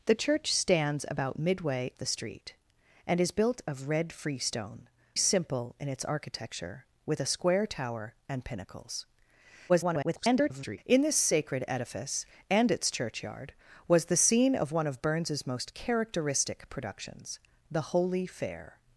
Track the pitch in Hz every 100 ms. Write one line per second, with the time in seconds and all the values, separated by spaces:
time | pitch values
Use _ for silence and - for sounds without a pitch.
0 | - 226 - 302 - - - 170 147 147
1 | - 143 135 - 160 190 165 127 127 _
2 | - - 110 101 - - _ _ _ _
3 | - 175 175 - 226 254 - 135 135 156
4 | 170 - 156 131 - 117 104 120 - _
5 | _ - - 190 165 131 120 - 143 131
6 | - 147 - - - - 85 117 _ _
7 | - 151 135 - 180 185 214 - 123 117
8 | 107 _ - 135 - 110 95 - - -
9 | - _ _ _ - - - 175 170 160
10 | 160 - 226 254 294 135 139 101 - 254
11 | 302 - - 160 - 131 - 127 120 101
12 | 131 - - - _ 202 240 160 - -
13 | 113 - 104 113 135 - - - - 170
14 | - 175 - 233 262 262 135 160 156 127
15 | 156 160 170 147 - 127 - - - 233
16 | 220 175 147 135 - - - - 120 -
17 | - - - - _ _ _ 160 - 180
18 | 180 185 185 - 107 85 82 - _